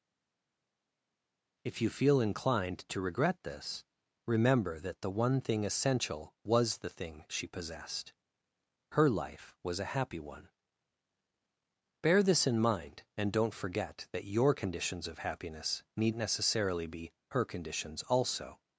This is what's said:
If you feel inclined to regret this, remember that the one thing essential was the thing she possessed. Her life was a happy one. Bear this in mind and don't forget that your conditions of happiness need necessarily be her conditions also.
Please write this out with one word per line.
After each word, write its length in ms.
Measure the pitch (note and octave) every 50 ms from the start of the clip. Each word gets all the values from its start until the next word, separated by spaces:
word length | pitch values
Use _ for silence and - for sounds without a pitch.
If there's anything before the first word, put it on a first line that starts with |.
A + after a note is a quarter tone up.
| _ _ _ _ _ _ _ _ _ _ _ _ _ _ _ _ _ _ _ _ _ _ _ _ _ _ _ _ _ _ _ _ _
If 180 | B2 - -
you 80 | A#2 G#2
feel 300 | - - C3 C#3+ C#3+ C3
inclined 680 | A2+ G#2 F#2+ - - C3+ B2+ G#2+ F#2 F2+ F2+ - - _
to 120 | - G2+
regret 420 | F#2 F#2 E2+ A#2 C#3+ - - _
this, 420 | - D2 C#2+ C#2+ - - - - - _ _ _ _ _ _ _ _
remember 520 | - A#2 A2 A2+ B2+ C3+ B2 G2 F2+ D#2+ D#2
that 200 | D#2+ F#2 - _
the 100 | - G2
one 300 | F#2+ G#2 A#2 B2+ C3+ C3
thing 240 | - - A2+ G#2+ G#2
essential 720 | G2 - - - C3+ C3 A#2+ - - - D2+ D#2 - _ _ _
was 340 | G2+ A2+ A#2 A#2+ A2 - -
the 120 | - F2
thing 340 | - - F#2 E2 D#2 D2+ D#2+ _
she 180 | - - -
possessed. 680 | - - F#2 E2+ D#2+ E2 D#2 - - - - - - _ _ _ _ _ _ _ _ _ _ _ _ _ _ _ _
Her 180 | - D3 D#3 D3
life 460 | A2 E2+ C#2+ C#2+ D2 - - - _ _
was 180 | - F2+ F2 F#2
a 160 | G2 - -
happy 240 | C3+ C3 - - E2
one. 300 | D2 D2 C#2 D2+ E2 - _ _ _ _ _ _ _ _ _ _ _ _ _ _ _ _ _ _ _ _ _ _ _ _ _ _ _ _ _ _
Bear 220 | - D#3 F3 G3+
this 240 | G3+ G3 F3 - -
in 140 | C3+ A#2 A2+
mind 440 | A2 A#2 G#2+ F2 D2+ C#2+ - - - _ _
and 160 | - G#2 G#2
don't 220 | F#2+ A2 A2+ A2 -
forget 540 | - - F#2+ F2+ G#2+ F#2 E2 - - - _
that 120 | - F#2 -
your 300 | G2+ G2+ A2 B2+ C#3+
conditions 540 | C#3 - - G2 E2+ E2 - - F#2 F2 E2
of 120 | E2+ D#2 -
happiness 640 | - F#2 D#2 - - E2 D#2 D#2 - - - - _ _ _
need 180 | G#2+ A2 A2+ A2
necessarily 720 | A#2 A2 G2+ - - - - - A#2 G#2 F#2+ F2+ E2+ E2
be 260 | D#2+ E2 E2 E2 E2 _ _ _ _
her 140 | - B2+ A2
conditions 580 | - - F2+ D#2+ D#2 D2+ - - D#2 D#2 -
also. 580 | - - B2+ B2+ B2 - - - - - - _ _ _ _